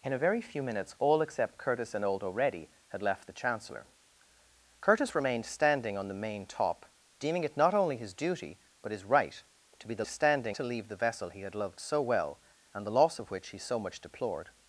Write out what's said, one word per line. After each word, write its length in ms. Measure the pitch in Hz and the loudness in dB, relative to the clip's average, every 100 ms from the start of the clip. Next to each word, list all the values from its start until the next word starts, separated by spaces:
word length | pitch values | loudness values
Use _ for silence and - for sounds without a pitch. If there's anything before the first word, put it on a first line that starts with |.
In 100 | 139 | -2
a 60 | 131 | 0
very 220 | 165 233 | 2 0
few 220 | - 147 | -2 -4
minutes 320 | 131 104 95 - | -2 -2 -4 0
all 240 | 143 156 | 4 4
except 380 | 156 - 113 - | 4 0 -2 0
Curtis 340 | - 123 113 | -2 0 -2
and 100 | 107 | 0
old 200 | 101 98 | 0 0
O'Ready 460 | 98 98 139 87 76 _ _ | -2 0 0 -2 -14 _ _
had 160 | 98 | -2
left 240 | 101 95 - | -2 -2 -6
the 60 | |
Chancellor. 520 | - 123 113 - 57 - _ _ _ _ _ _ _ _ _ | -4 -2 -2 -8 -14 -16 _ _ _ _ _ _ _ _ _
Curtis 320 | - 220 277 | 2 4 2
remained 320 | 160 135 120 | 0 0 0
standing 500 | 110 - 151 143 113 | -4 2 2 4 0
on 120 | 101 98 | -4 -4
the 200 | 98 110 | -6 -6
main 200 | 104 98 | -6 -10
top, 400 | - 95 85 - _ _ _ | 0 0 0 -10 _ _ _
deeming 240 | 147 175 | -2 0
it 120 | 151 | -2
not 200 | 143 165 | 4 4
only 220 | 202 180 123 | 6 2 0
his 180 | 110 | -6
duty, 420 | 90 165 180 76 - _ _ | -4 -2 -2 -6 -14 _ _
but 100 | - | -8
his 140 | 104 | -6
right, 380 | 98 139 - - - _ _ _ | 4 4 4 -8 -20 _ _ _
to 100 | 107 | -8
be 60 | |
the 120 | 110 107 | -4 -4
standing 500 | - 151 143 113 | 2 4 4 0
to 80 | 101 | -4
leave 240 | 123 120 107 | -4 -4 -6
the 100 | 98 | -2
vessel 340 | 117 - 90 | -2 -2 -8
he 100 | 95 | -8
had 140 | 98 | -8
loved 260 | 104 101 - | -4 -4 -6
so 200 | - 151 | -2 0
well, 380 | 120 110 73 71 _ _ _ | 2 2 0 -6 _ _ _
and 140 | 101 101 | -8 0
the 80 | |
loss 240 | 117 160 - | 4 4 4
of 100 | 104 | -8
which 200 | 95 - | -8 -8
he 100 | 101 | -12
so 180 | - 120 | -4 -2
much 220 | 95 - | -4 -10
deplored. 520 | 87 - 120 80 82 _ | -16 -6 -4 -4 -8 _